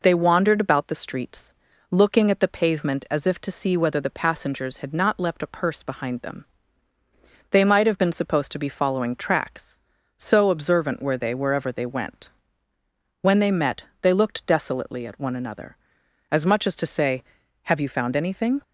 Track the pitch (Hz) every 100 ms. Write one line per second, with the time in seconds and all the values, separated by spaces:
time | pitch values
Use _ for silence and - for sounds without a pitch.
0 | 185 175 170 175 202 208 208 147 - 160
1 | - 131 123 - - _ _ _ _ 180
2 | 202 226 214 196 180 - 170 156 147 135
3 | - 151 185 180 - - 190 180 160 151
4 | 139 - 165 165 143 139 131 - 139 156
5 | 196 - 175 - - - 170 - - 139
6 | 131 123 - - - _ _ _ _ _
7 | _ _ _ _ _ 196 196 202 214 196
8 | 180 - 170 151 143 147 143 - 139 131
9 | 120 123 - 170 - - - _ _ _
10 | _ _ - 214 202 165 147 175 151 -
11 | 139 131 117 127 139 139 131 123 120 127
12 | 98 _ - _ _ _ _ _ _ _
13 | _ _ 190 202 202 185 139 - - _
14 | 185 185 214 - - 160 - 131 - 123
15 | 117 - 135 127 123 107 - - _ _
16 | _ _ _ 151 160 208 196 - 165 -
17 | 143 131 _ _ _ _ - 156 143 -
18 | 123 139 175 190 226 277 _